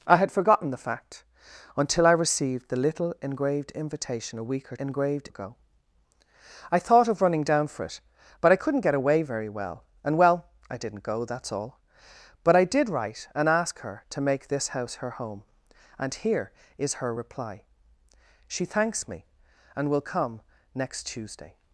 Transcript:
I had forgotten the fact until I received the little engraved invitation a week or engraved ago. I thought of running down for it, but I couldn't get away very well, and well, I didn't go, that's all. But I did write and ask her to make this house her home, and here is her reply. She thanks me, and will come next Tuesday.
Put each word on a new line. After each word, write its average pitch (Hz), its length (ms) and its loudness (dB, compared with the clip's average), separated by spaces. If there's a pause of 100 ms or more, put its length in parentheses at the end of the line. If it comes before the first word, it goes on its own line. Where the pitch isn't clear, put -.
I 175 100 10
had 180 140 2
forgotten 180 400 2
the 123 60 -6
fact - 460 -8 (540)
until 156 300 4
I 170 40 10
received 151 580 0
the 127 60 -2
little 156 460 -2
engraved 139 500 -4
invitation 139 680 -8
a 113 40 -8
week 135 280 -6
or 127 60 -10
engraved 139 500 -4
ago. 104 300 -12 (1160)
I 175 100 4
thought 240 280 6
of 202 140 0
running 165 220 2
down 151 240 2
for - 160 -8
it, - 160 -12 (400)
but 165 100 6
I 185 60 8
couldn't 277 240 0
get 165 140 2
away 143 280 4
very 113 260 -6
well, 101 360 -8 (200)
and 151 140 0
well, 175 280 6 (220)
I 123 100 -8
didn't 104 260 -8
go, 113 200 -2
that's 120 280 -8
all. 110 280 -8 (600)
But 170 140 6
I 185 80 6
did 254 240 2
write 113 460 -6
and 151 140 2
ask 165 320 0
her 104 300 -12
to - 100 -8
make 139 280 -2
this - 200 -4
house 123 280 -6
her 123 160 -8
home, 107 320 -10 (520)
and 135 160 -6
here 180 400 -4 (240)
is 139 180 -4
her 120 200 -6
reply. 113 500 -10 (880)
She - 160 -6
thanks 214 420 -2
me, - 200 -14 (500)
and 143 140 -2
will 143 100 2
come 127 400 -4 (340)
next 131 320 -6
Tuesday. 104 500 -12 (160)